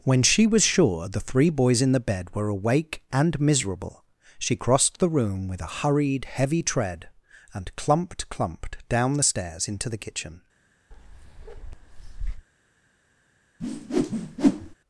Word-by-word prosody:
When 130 -1 +3
she 215 - +7
was 220 0 +5
sure 100 - +3
the 105 +1 -6
three 130 - +2
boys 125 -5 +3
in 135 -1 +3
the 130 - +3
bed 95 -7 -6
were 105 0 -3
awake 115 +11 -2
and 145 +3 +1
miserable, 135 - -1 0.4
she - - -1
crossed 135 +3 +3
the 185 - +2
room 105 - -2
with 95 0 -9
a 80 - -8
hurried, 145 -3 0
heavy 155 +6 -2
tread 90 - -3 0.4
and 95 -2 -12
clumped, 155 +4 -1
clumped - - -8
down 125 +3 +1
the 145 0 0
stairs 85 -10 +1
into 105 +3 -6
the 115 - -7
kitchen. 85 -3 -10
125 Hz, 130 wpm, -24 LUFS, 95-145 Hz, 0.4 s, she